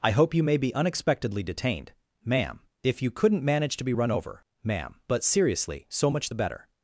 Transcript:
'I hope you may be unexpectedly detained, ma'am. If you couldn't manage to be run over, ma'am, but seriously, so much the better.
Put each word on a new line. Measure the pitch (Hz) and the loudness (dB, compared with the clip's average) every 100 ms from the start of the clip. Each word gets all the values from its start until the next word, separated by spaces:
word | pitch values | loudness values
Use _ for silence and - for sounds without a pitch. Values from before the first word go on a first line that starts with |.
'I | 113 | 2
hope | 107 160 | 4 4
you | 165 | 4
may | 156 147 | 2 2
be | 131 | 0
unexpectedly | 127 170 - - 139 120 101 | 0 -2 0 0 0 -2 -4
detained, | 90 87 127 82 - _ _ _ | -4 -4 -4 -4 -10 _ _ _
ma'am. | 110 131 80 - _ _ | -2 0 -2 -8 _ _
If | 127 120 | -2 0
you | 127 | -4
couldn't | - 214 202 | 2 2 4
manage | 143 147 147 - | 2 0 -2 -4
to | |
be | 127 | -2
run | 117 117 | 0 0
over, | 110 - - _ _ | 0 -4 -16 _ _
ma'am, | 110 95 64 - - | -4 -4 -6 -14 -4
but | 120 | -2
seriously, | - 196 165 - - 71 _ | 2 2 2 0 -4 -8 _
so | - 143 | 0 0
much | 147 - | 0 -4
the | |
better. | 113 98 - - _ | -4 -4 -6 -16 _